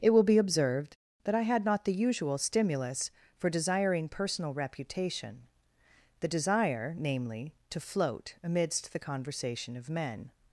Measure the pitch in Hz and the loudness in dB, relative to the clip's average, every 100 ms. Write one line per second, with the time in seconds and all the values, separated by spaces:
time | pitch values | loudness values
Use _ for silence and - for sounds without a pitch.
0 | 220 226 208 214 196 160 135 127 147 - | 8 8 8 6 6 2 2 0 -4 -16
1 | _ _ - 220 226 240 208 208 - 185 | _ _ -2 0 2 2 2 0 0 0
2 | 240 233 147 139 - 220 208 139 127 135 | 0 0 -2 -2 0 2 2 0 -4 -6
3 | - _ _ _ 175 165 160 185 196 175 | -8 _ _ _ -2 0 0 2 2 0
4 | 156 - 196 - 156 139 135 - 135 185 | -2 -4 -4 -2 -4 -4 -6 -8 -8 -4
5 | 185 - 110 117 120 _ _ _ _ _ | -4 -4 -10 -14 -20 _ _ _ _ _
6 | _ _ 165 165 156 214 196 120 123 170 | _ _ -4 -2 2 2 2 0 -4 -4
7 | 151 131 123 110 147 _ _ 165 - 196 | -2 -2 -2 -6 -10 _ _ -10 -4 0
8 | 160 110 - - 170 175 165 - - 165 | 0 -2 -12 -10 -2 0 0 -2 -6 -8
9 | - 135 131 - 127 120 - 123 120 165 | -6 -6 -6 -6 -6 -6 -8 -10 -6 -4
10 | 147 104 127 _ _ | -4 -6 -14 _ _